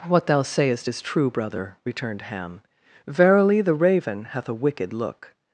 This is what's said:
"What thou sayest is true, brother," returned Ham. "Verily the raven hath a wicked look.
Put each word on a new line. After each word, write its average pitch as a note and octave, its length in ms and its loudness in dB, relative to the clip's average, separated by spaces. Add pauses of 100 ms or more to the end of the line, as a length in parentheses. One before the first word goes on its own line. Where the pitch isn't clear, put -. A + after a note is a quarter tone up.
"What F3 180 4
thou D3 160 4
sayest C3+ 480 0
is A#2+ 140 -6
true, C#3 280 0
brother," G2+ 540 -6
returned A2+ 380 -8
Ham. F#2 400 -10 (440)
"Verily G3 540 4
the F#3 140 2
raven D3+ 580 0
hath B2+ 160 -6
a A#2+ 60 -6
wicked A2+ 400 -4
look. - 420 -8 (180)